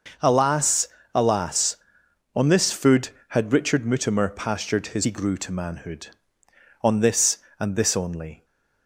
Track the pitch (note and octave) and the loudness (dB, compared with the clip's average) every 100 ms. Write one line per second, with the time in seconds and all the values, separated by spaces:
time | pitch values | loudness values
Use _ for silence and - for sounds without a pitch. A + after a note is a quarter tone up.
0 | - - C#3+ B2+ C3+ D3 C#3+ - - _ | -20 0 2 4 2 0 0 -2 -4 _
1 | _ C3 A2+ G#2 E2+ - - - _ _ | _ 0 2 2 -2 -2 -4 -6 _ _
2 | _ _ _ A#2+ C#3 F3+ - - C3+ C3 | _ _ _ 0 2 2 2 2 4 4
3 | B2+ - _ A#2+ G#2+ D3 D3 D3 A#2 B2+ | 2 -16 _ -2 2 0 2 -2 0 -2
4 | - G#2 G2 - A2+ G#2 - G#2+ - A2 | 0 0 0 -2 -6 -6 -2 -4 -2 -4
5 | A2 G2 G2+ F#2 - F2+ E2+ E2+ - D#2+ | -4 -2 -4 -4 -6 -8 -8 -10 -12 -14
6 | - _ _ _ _ _ _ _ A2+ G#2+ | -16 _ _ _ _ _ _ _ 0 4
7 | A2+ - - - _ _ G#2 G2 G#2+ G2 | 2 2 0 -2 _ _ -4 -2 0 -2
8 | F2 E2 D#2+ D#2 _ _ _ _ | -4 -8 -12 -16 _ _ _ _